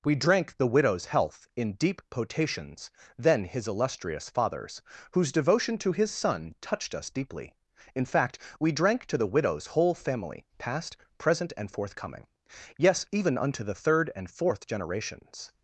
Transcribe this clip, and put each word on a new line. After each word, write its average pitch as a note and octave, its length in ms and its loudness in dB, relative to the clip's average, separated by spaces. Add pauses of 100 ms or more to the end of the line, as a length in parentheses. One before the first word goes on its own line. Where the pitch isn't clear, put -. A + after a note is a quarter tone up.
We D3 120 4
drank E3+ 420 2
the C3+ 80 4
widow's A#2 400 4
health - 500 0
in G#2+ 200 -2
deep F3 340 0
potations; A2+ 800 -4 (300)
then B2 260 4
his G#2+ 220 -6
illustrious G2+ 640 -4
father's, F#2+ 500 -2 (300)
whose E3+ 200 2
devotion G3 460 2
to F#3+ 140 0
his G#3 180 0
son E2+ 500 -4
touched - 360 -6
us D2 160 -8
deeply. C3 420 -8 (400)
In C3 120 -2
fact, - 340 0 (180)
we D#3+ 140 2
drank F#3+ 320 2
to - 140 -2
the G#2+ 120 2
widow's G2 360 2
whole E3+ 280 2
family, A2 520 -6 (100)
past, C#3 400 -8 (220)
present E3 400 2
and G#2 120 -6
forthcoming, - 580 -8 (500)
yes, E3+ 340 4
even F3+ 240 2
unto C#3 260 -2
the G2+ 120 -4
third D#3 420 2
and F#2+ 140 -8
fourth - 360 -2
generations. - 880 -6 (120)